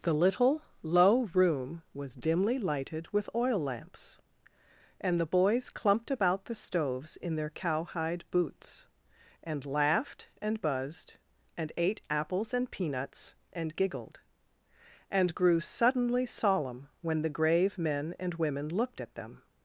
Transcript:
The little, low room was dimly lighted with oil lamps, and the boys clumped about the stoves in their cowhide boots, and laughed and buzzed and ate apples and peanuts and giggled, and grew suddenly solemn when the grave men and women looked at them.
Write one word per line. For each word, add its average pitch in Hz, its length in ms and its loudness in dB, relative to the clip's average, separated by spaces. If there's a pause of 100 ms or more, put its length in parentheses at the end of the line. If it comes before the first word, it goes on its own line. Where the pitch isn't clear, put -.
The 170 100 2
little, 190 500 4 (180)
low 185 500 4
room 160 520 2 (100)
was 139 220 -8
dimly 175 420 2
lighted 160 560 -2
with 208 220 0
oil 240 240 2
lamps, 139 580 -6 (840)
and 175 220 2
the 165 60 2
boys 196 420 4
clumped - 420 0
about 196 360 0
the 233 80 -6
stoves 143 640 -2
in 165 180 -2
their 151 140 -2
cowhide 165 800 -4
boots, - 580 -4 (560)
and 147 220 -6
laughed 147 600 0 (120)
and 214 220 -4
buzzed 139 560 -4 (400)
and 160 180 -4
ate 180 320 0
apples 180 460 -2
and 247 160 -2
peanuts 139 640 -6 (180)
and 165 240 -6
giggled, 135 440 -4 (920)
and 185 240 2
grew 170 260 4
suddenly 247 640 0
solemn 147 640 -2 (140)
when 156 220 0
the 151 120 -2
grave 170 440 2
men 156 400 -2
and 175 160 -2
women 147 320 -2
looked 190 340 -4
at 120 140 -10
them. 113 300 -12 (220)